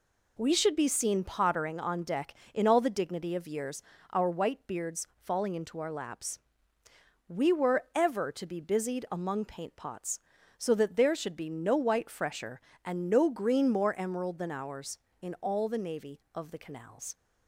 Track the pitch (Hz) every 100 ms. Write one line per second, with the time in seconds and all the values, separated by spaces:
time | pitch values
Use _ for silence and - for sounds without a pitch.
0 | _ _ _ - 240 349 415 311 294 -
1 | 220 196 185 - 185 170 156 160 170 175
2 | 170 151 143 - - - 214 233 247 202
3 | 170 175 175 175 165 151 139 147 - -
4 | - 190 180 170 202 277 - 175 165 165
5 | - _ - 185 202 170 160 165 156 147
6 | 123 117 - - _ _ _ _ _ -
7 | _ _ _ 175 302 339 254 254 - 294
8 | 339 220 143 - 170 175 156 208 220 254
9 | - 175 185 202 214 - 170 - 147 113
10 | - - _ _ _ _ - 214 208 180
11 | 269 320 196 160 160 160 175 285 233 220
12 | - - 151 - 110 127 _ _ 180 180
13 | 175 226 320 220 208 262 277 202 208 196
14 | 185 180 180 175 175 143 139 139 - -
15 | _ _ 180 170 202 202 220 226 180 156
16 | 143 143 _ 165 160 160 - 135 113 110
17 | - - _ _